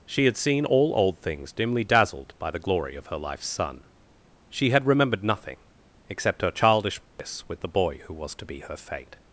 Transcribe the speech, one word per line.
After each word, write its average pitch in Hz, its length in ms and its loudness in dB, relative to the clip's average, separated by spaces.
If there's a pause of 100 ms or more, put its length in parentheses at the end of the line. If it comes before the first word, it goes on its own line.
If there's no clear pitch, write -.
She - 200 0
had 120 120 4
seen 143 280 0
all 139 300 4
old 95 260 2
things 71 320 -6
dimly 117 300 -2
dazzled 98 560 4
by 80 120 -4
the 82 80 -6
glory 82 360 -2
of 69 120 -12
her 80 100 -6
life's 73 300 -8
sun. 73 360 -4 (680)
She 131 220 0
had 131 160 4
remembered 135 360 2
nothing, 101 340 -2 (520)
except - 320 -2
her 90 100 2
childish 110 480 2
bliss - 480 -14
with 85 140 -8
the 85 80 -8
boy 85 360 0
who 82 100 -12
was 78 200 -10
to - 100 -14
be 71 160 -12
her 76 160 -10
fate. - 420 -12 (140)